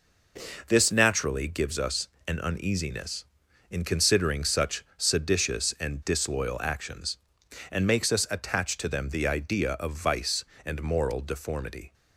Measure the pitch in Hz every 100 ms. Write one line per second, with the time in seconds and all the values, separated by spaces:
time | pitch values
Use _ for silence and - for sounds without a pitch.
0 | _ _ _ - - - - 117 - 110
1 | 113 107 73 67 71 85 73 73 65 -
2 | - _ - 82 82 85 98 95 80 60
3 | - - - _ _ _ _ 92 85 82
4 | - 107 85 71 69 - 69 - _ _
5 | - 85 80 92 - 58 - - 76 71
6 | - 80 - 67 64 60 76 76 - 50
7 | - - _ _ _ - - 95 95 117
8 | - 113 - 101 - 92 90 - 82 73
9 | 69 78 73 73 76 110 67 - 78 76
10 | 80 71 - - - - 78 78 76 82
11 | 69 64 69 67 - 76 65 - - _
12 | _